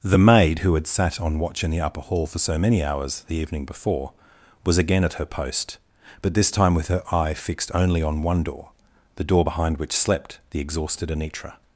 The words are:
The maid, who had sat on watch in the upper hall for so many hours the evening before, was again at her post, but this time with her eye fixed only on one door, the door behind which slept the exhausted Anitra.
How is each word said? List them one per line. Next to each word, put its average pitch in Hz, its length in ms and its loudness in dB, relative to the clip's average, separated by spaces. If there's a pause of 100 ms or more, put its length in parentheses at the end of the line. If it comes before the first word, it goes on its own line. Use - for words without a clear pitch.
The 95 140 4
maid, 95 420 6
who 90 140 2
had 80 140 0
sat - 340 -2
on 80 160 -2
watch 80 260 -4
in 87 60 -2
the 80 100 0
upper 76 220 -4
hall 85 240 -2
for 80 140 -8
so - 180 -2
many 98 260 2
hours 69 440 -4
the 82 80 -4
evening 78 300 -4
before, 67 480 -6 (520)
was 85 140 4
again 92 240 2
at 80 160 -2
her 73 80 -6
post, - 500 -8 (460)
but 92 100 0
this 104 160 2
time 92 240 4
with 80 140 0
her 90 160 -2 (100)
eye 80 220 0
fixed - 380 -8
only 87 280 2
on 78 220 -2
one 85 220 0
door, - 260 -10 (460)
the 82 100 -4
door 90 180 4
behind 80 360 0
which - 180 -4
slept - 420 -2 (120)
the 73 100 -4
exhausted 78 480 -6
Anitra. 78 480 -6 (200)